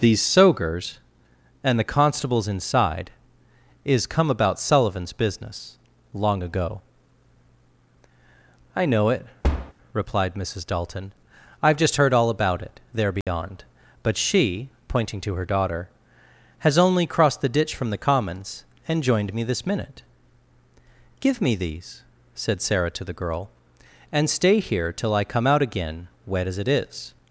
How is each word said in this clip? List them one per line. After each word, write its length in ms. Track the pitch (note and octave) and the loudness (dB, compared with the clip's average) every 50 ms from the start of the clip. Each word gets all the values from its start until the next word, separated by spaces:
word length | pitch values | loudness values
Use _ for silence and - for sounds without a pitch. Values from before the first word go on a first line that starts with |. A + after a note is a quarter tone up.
These 220 | A#2+ A#2 A2 G#2 - | 6 6 4 4 2
sogers, 720 | - - F#3 G3 F#3+ D3+ - F#2 D#2+ E2 F2 - - - - _ _ _ _ _ _ _ _ _ _ _ _ - | 2 6 6 6 6 6 2 -2 -4 -4 -6 -8 -10 -16 -18 _ _ _ _ _ _ _ _ _ _ _ _ -2
and 140 | C3+ A#2+ | 0 2
the 60 | A2+ G#2+ | 2 0
constables 640 | - - C#3+ D3 D3+ - - - C3 B2 A#2 G2 | 0 2 2 2 2 2 -2 -2 0 0 0 0
inside, 640 | G#2 G2+ F#2 - - - B2+ A2 E2 D#2+ E2+ F#2 - - _ _ _ _ _ _ _ _ _ _ _ _ _ _ | -2 -4 -6 -4 0 2 2 2 2 0 -6 -10 -12 -16 _ _ _ _ _ _ _ _ _ _ _ _ _ _
is 220 | D3 C3+ A#2 - | 0 0 0 0
come 240 | - - D#3+ E3 D3+ | 0 0 0 0 0
about 280 | B2 G#2+ A2+ G2 F2+ - | 2 2 2 0 0 -2
Sullivan's 540 | - - D3+ C#3 B2 G2+ F#2 F#2+ F2+ - - | 0 2 4 4 4 2 0 -4 -8 -8 -4
business, 640 | - A#2 G#2 F#2 - - G#2+ G#2 - - - - _ _ _ _ _ _ _ | -2 -2 -2 -2 -6 -14 -16 -14 -16 -18 -20 -20 _ _ _ _ _ _ _
long 300 | - G2 G#2 G#2 G2+ F#2+ | -8 -2 0 0 0 0
ago." 400 | F2+ F2 E2 F#2+ F2 E2 G2 F#2+ _ _ _ _ _ _ _ _ _ _ _ _ _ _ _ _ _ _ _ _ _ _ _ _ _ _ _ _ _ _ _ _ _ _ _ _ - _ _ | -4 -4 -2 -2 -2 -2 -4 -10 _ _ _ _ _ _ _ _ _ _ _ _ _ _ _ _ _ _ _ _ _ _ _ _ _ _ _ _ _ _ _ _ _ _ _ _ -20 _ _
"I 120 | F#3+ F#3 | -2 2
know 220 | D3+ A#2+ G#2+ G#2 A2 | 2 4 4 4 2
it," 180 | B2 - - - - - - F#3 - - - - - _ _ _ - | 2 0 -4 -14 -20 -2 -2 0 0 0 -6 -12 -20 _ _ _ -6
replied 440 | A2+ G2 - - G2+ F#2+ F#2 F2 | -6 -4 -2 -2 0 0 0 -2
Missus 260 | G2 F#2 - - G2 E2+ | -6 -8 -8 -8 -10 -6
Dalton; 480 | - G2 F2 F2 - - F#2+ F#2+ G2 - _ _ _ - - - - - _ | -4 -4 -4 -4 -6 -8 -12 -12 -12 -16 _ _ _ -20 -20 -20 -20 -10 _
"I've 140 | - D3+ D#3 | 2 2 4
just 220 | C#3+ E3 D3 - | 4 2 0 4
heard 180 | - C#3+ C3+ | 2 2 4
all 160 | B2+ A#2+ A#2 A#2 | 4 4 4 2
about 320 | A2 G2+ G#2 F#2+ F2+ F2+ | 0 0 0 0 0 -2
it, 200 | - - _ - _ _ | -6 -12 _ -20 _ _
there 200 | - A2+ G#2+ G2+ | -4 -2 0 0
beyond; 520 | F2+ G2 - F#2 F2 E2 E2 F#2 F#2+ F#2 - - _ _ _ - _ _ | -2 -2 -4 -2 -4 -4 -6 -8 -12 -18 -20 -20 _ _ _ -20 _ _
but 120 | _ A#2+ G#2 | _ -2 -2
she," 540 | - - - - G3 D3 G2 F2 G2+ B2+ C3+ _ _ _ - | 0 -2 0 2 2 2 2 0 -4 -8 -12 _ _ _ -4
pointing 340 | - B2 A2 - - G2 | -2 -2 -2 -2 -6 -6
to 140 | - G#2+ F#2 | -4 -4 -4
her 100 | F2+ F2+ | -4 -2
daughter, 420 | E2+ G2+ G2 F#2+ F2 E2+ E2 F#2 - _ _ _ _ _ _ - - _ _ _ _ _ _ | 0 0 0 0 0 -2 -6 -8 -10 _ _ _ _ _ _ -20 -20 _ _ _ _ _ _
"has 180 | - D#3 C#3 | 0 2 4
only 300 | E3 F3+ F#3 F#3 F3+ F3 | 6 4 4 4 2 0
crossed 340 | - - - D#3+ C#3+ - - | 0 2 4 4 4 4 0
the 80 | - C3 | -4 0
ditch 260 | A#2+ D3 D#3 - - | 0 0 0 0 -4
from 140 | - C3 A2+ | -6 -4 -4
the 80 | G#2 | -4
commons, 680 | - - C#3 C#3 C3 G#2+ F2 F2+ F#2 G2 - - - - _ _ _ _ | -2 0 2 2 2 0 -2 -6 -8 -10 -14 -16 -16 -18 _ _ _ _
and 160 | - E3 E3 | -2 -2 0
joined 300 | C#3 B2 A#2+ G#2+ G#2 G2 | 2 2 2 2 0 -2
me 100 | G2 A2+ | -4 -4
this 220 | A#2 A2+ B2 - - | -2 -2 -4 -4 -2
minute." 380 | F3 G3+ D3+ F#2 - - - - _ _ _ _ _ _ _ _ _ _ _ _ _ _ - _ - - - - - _ _ | -4 -4 -4 -6 -10 -14 -20 -20 _ _ _ _ _ _ _ _ _ _ _ _ _ _ -20 _ -20 -20 -20 -20 -20 _ _
"Give 220 | - C4+ C4 - | 0 0 0 2
me 140 | G3 C3 A2 | 0 0 2
these," 480 | F2 F#2 E2 D#2 E2+ - - - - - - _ _ _ _ _ | 0 -2 -4 -6 -8 -12 -16 -20 -20 -20 -20 _ _ _ _ _
said 260 | - - - G#2 F2+ | -6 -2 -2 -2 -2
Sarah 300 | - - G#2 F#2+ F2 E2+ | 0 0 2 2 2 0
to 140 | - - F#2+ | -2 -6 -10
the 120 | F2 F2 | -10 -8
girl, 320 | - F#2 E2+ D#2+ E2+ F#2 - _ _ _ _ _ _ - - - - - _ | -6 -4 -4 -4 -4 -6 -10 _ _ _ _ _ _ -20 -20 -20 -20 -16 _
"and 160 | - D3 D3+ D3 | -2 0 0 0
stay 320 | - - - F#3 G#3 A3 | 0 2 4 4 4 4
here 320 | - - A2 F2+ E2 E2+ | 2 -2 -2 -2 -2 -2
till 220 | E2+ - - A2 G#2 | -4 -4 -2 0 0
I 100 | G#2 G#2 | 0 0
come 220 | - - A#2+ A#2 | 0 -2 0 2
out 160 | C3+ C#3+ D3 | 2 2 2
again, 480 | D3 A#2 - G#2 E2+ D#2 D#2+ E2 F2+ - _ _ _ | 2 0 -2 -4 -4 -4 -6 -10 -12 -16 _ _ _
wet 200 | - F#2+ F#2 F2+ | -4 -2 -2 -2
as 120 | F#2+ F2+ G2 | -2 -4 -4
it 100 | G2+ B2 | -2 0
is. 460 | C#3+ B2+ - - - - - - _ _ _ _ | 0 -2 -2 -6 -12 -16 -16 -18 _ _ _ _